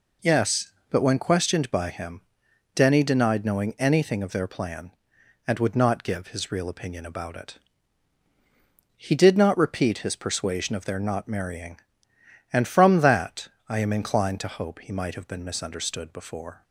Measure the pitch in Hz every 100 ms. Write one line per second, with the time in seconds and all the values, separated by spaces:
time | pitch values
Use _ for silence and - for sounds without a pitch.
0 | _ _ 170 151 101 - - _ _ 123
1 | 135 131 - 175 - 170 135 92 87 -
2 | 87 85 _ _ _ _ _ - 135 143
3 | 143 131 117 110 107 101 104 - 135 156
4 | 147 107 95 98 92 - 87 82 87 _
5 | _ _ _ _ - 113 113 123 123 117
6 | - 90 - 98 - 95 87 - 95 87
7 | 85 82 85 95 - - _ _ _ _
8 | _ _ _ _ _ _ _ _ _ _
9 | - 143 185 190 202 180 151 - 127 101
10 | 101 - 101 - 98 90 - 104 - 98
11 | 104 98 - 101 92 85 87 85 _ _
12 | _ _ - - _ 123 120 - 190 185
13 | 143 107 85 - - _ - 110 104 107
14 | 98 113 95 95 98 - 85 - - 95
15 | 92 98 90 90 87 - 82 82 - -
16 | 80 87 - 82 82 - _